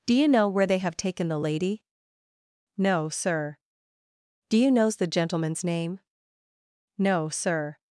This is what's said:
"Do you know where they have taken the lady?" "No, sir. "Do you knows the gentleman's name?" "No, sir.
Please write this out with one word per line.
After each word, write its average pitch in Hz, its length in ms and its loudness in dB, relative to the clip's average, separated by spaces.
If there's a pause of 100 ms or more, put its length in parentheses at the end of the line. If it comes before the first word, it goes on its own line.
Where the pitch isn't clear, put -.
"Do 240 80 2
you 277 140 4
know 233 200 4
where 196 200 2
they 185 120 2
have 185 180 -4
taken 185 300 -4
the 160 120 -2
lady?" 160 440 -2 (920)
"No, 185 320 0
sir. 156 480 -4 (920)
"Do 220 80 4
you 262 140 4
knows 220 260 2
the - 100 -2
gentleman's 160 560 -2
name?" 170 360 -4 (960)
"No, 185 320 0
sir. 151 480 -4 (180)